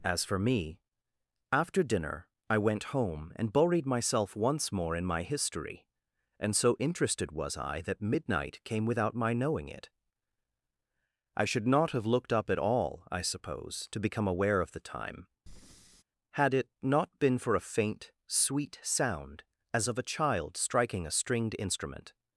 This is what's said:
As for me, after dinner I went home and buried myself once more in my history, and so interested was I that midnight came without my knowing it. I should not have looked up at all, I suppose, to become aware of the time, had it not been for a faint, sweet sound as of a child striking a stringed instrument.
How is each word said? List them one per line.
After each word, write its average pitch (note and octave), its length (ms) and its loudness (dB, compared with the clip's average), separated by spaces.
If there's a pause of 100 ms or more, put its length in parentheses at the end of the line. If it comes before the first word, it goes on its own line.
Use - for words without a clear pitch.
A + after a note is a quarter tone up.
As F2+ 220 0
for G2 140 0
me, G2 420 0 (680)
after E3+ 320 2
dinner E2+ 440 -2 (220)
I A2 80 4
went G#2 380 0
home E2+ 400 -2
and G#2+ 180 -2
buried E3+ 320 4
myself A#2+ 500 0
once B2+ 360 0
more E2+ 240 0
in F2 100 -2
my E2+ 160 0
history, - 680 -4 (520)
and G#2 160 0
so B2 240 6
interested C3 520 0
was D2+ 240 -4
I C#2+ 280 -4
that G2 180 -4
midnight G#2 640 -2
came A2 240 -2
without A#2 260 0
my A#2 200 0
knowing A#2 360 -2
it. - 200 -14 (1500)
I G#2+ 80 2
should G#2+ 220 0
not D3 240 4
have A2 200 0
looked B2 220 2
up A2 160 2
at F2+ 100 2
all, G2 520 0
I F2+ 100 -4
suppose, - 680 -8
to - 80 -6
become G#2 280 0
aware G2 320 2
of E2+ 120 -2
the - 80 -12
time, - 480 -10 (1040)
had C#3 220 4
it C3 140 2 (140)
not C#3+ 360 2
been B2+ 220 4
for A2 160 2
a F2 100 0
faint, - 460 -2 (160)
sweet - 540 0
sound D2+ 600 -2 (320)
as A2+ 140 2
of A2+ 100 0
a B2+ 100 -4
child A#2+ 480 0
striking A#2 500 0
a D2 40 -8
stringed A2+ 480 0
instrument. D#2+ 540 -6 (240)